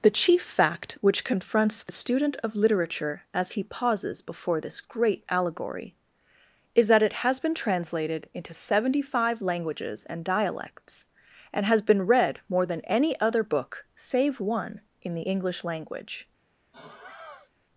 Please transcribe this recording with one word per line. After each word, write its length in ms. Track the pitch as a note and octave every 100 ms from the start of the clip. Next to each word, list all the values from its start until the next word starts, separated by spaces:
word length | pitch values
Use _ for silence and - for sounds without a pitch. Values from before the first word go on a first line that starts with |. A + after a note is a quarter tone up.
The 80 | G#3+
chief 300 | - - F4
fact 560 | - - D#3+ E3+ - -
which 220 | G3+ G3
confronts 600 | - G3 - A3 G#3+ -
the 100 | -
student 480 | - - B3+ D4 C#4+
of 120 | A3+
literature 680 | A3 A3 G3+ E3+ - D3+ D3 _
as 200 | F3+ F#3
he 100 | -
pauses 580 | F#3 - B3 G#3 A#2 -
before 400 | - D#3+ - D#3+
this 180 | D3+ -
great 440 | - A#3 A#3 - -
allegory 680 | F3+ F3+ E3 G2+ F2 - _ _ _ _ _ _ _ _
is 120 | A#3 G#3+
that 120 | G#3+
it 240 | G#3+ -
has 140 | B3 C4
been 160 | D#4+
translated 760 | D#4+ - F3+ E3+ E3 D#3 D#3+ -
into 180 | F3+ -
seventy 480 | E3 - G#3+ B3 C#4+
five 400 | C4+ A#3+ A#3 A3
languages 640 | F#3 F3 D#3+ - - G#2+
and 180 | - E3+
dialects, 840 | E3 F#3+ G3 - - - - - - _ _ - -
and 140 | -
has 160 | G3+ A3+
been 220 | A3 G3+
read 380 | F#3 B3 E3+ - _
more 200 | F#3 F3+
than 140 | E3
any 380 | - A3+ D#4 -
other 240 | A3 A3+
book 440 | A3 D3 C3+ - -
save 440 | - - B3 C#4+ C4
one 420 | G3+ A3+ - - _ _
in 140 | F3+
the 120 | E3+ -
English 380 | F#3+ F#3 E3+
language. 640 | F3 D#3+ - - - - - _ _ _ _ - - - F#5+ - D#5+ C#5+ D5 _ _